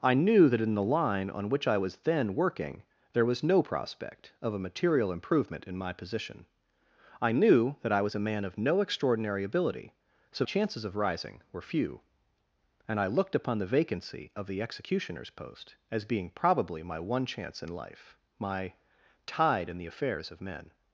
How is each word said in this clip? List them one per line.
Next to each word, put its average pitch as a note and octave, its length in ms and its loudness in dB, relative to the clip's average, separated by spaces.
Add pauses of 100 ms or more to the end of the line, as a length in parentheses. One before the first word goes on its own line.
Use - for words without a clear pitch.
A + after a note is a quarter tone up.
I B2+ 120 6
knew F3+ 340 8
that A#2 120 4
in A2 120 2
the G#2 100 2
line G#2 460 2
on G2+ 200 -4
which C#3+ 180 0
I A2 100 4
was F#2+ 200 -2
then C#3 360 0
working A2 500 -4 (300)
there A#2 120 4
was A#2+ 180 0
no F3 180 4
prospect - 680 -6 (100)
of A2+ 120 -2
a G2+ 60 -4
material G#2+ 520 0
improvement F#2+ 540 -2
in F#2 120 -8
my F#2 160 -6
position; - 540 -8 (760)
I A#2 100 4
knew C3+ 520 6
that A2 80 0
I G2+ 100 4
was G2+ 140 0
a G#2 120 -2
man G#2+ 160 -2
of F#2 140 -8
no D3 240 0
extraordinary A2 600 0
ability, B2+ 500 -4 (380)
so - 120 -2
chances G3 420 -2
of G2 120 -6
rising F#2 460 -2 (100)
were F2 100 -8
few, F#2 380 -2 (880)
and G#2+ 120 0
I G2+ 60 2
looked D#3 300 0
upon A2+ 240 -2
the F#2+ 120 -2
vacancy - 640 -2
of G2 140 -8
the F#2+ 120 -4
executioner's A2 680 -6
post - 460 -16 (160)
as A2 120 -2
being G2+ 260 -2
probably F#2+ 520 0
my E2 160 -8
one A2+ 260 -2
chance - 380 -8
in D#2+ 60 -8
life, D2+ 500 -14 (220)
my F#2+ 340 -4 (540)
"tide A#2+ 420 0
in F2 80 -8
the F2 80 -8
affairs E2+ 460 -6
of D#2+ 100 -16
men." F#2 300 -10 (220)